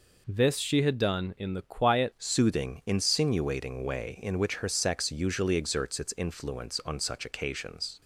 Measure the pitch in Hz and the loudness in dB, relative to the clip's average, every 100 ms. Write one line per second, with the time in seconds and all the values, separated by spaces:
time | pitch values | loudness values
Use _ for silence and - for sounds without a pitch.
0 | _ _ - 101 135 - - 143 147 127 | _ _ -6 4 4 4 2 4 4 4
1 | 104 92 92 - 98 95 - - 120 120 | 2 2 -2 -4 -4 -4 -6 2 4 4
2 | 127 _ - - 113 82 65 64 - 95 | 2 _ -2 4 6 4 -4 -6 -2 0
3 | - - 151 95 71 67 - 64 65 90 | 2 2 2 2 0 -2 -6 -6 -4 -4
4 | 117 - 104 92 101 - 98 - 95 85 | -6 -8 -2 0 0 0 -2 0 0 0
5 | - 76 92 90 95 87 76 73 67 - | -4 0 0 2 2 2 0 -2 -2 -4
6 | - - 87 - 71 64 58 - - 71 | -6 -4 -4 -4 -8 -6 -6 -8 -6 -4
7 | - - - - 71 67 - 50 - - | -4 -6 -8 -6 -4 -4 -8 -8 -10 -8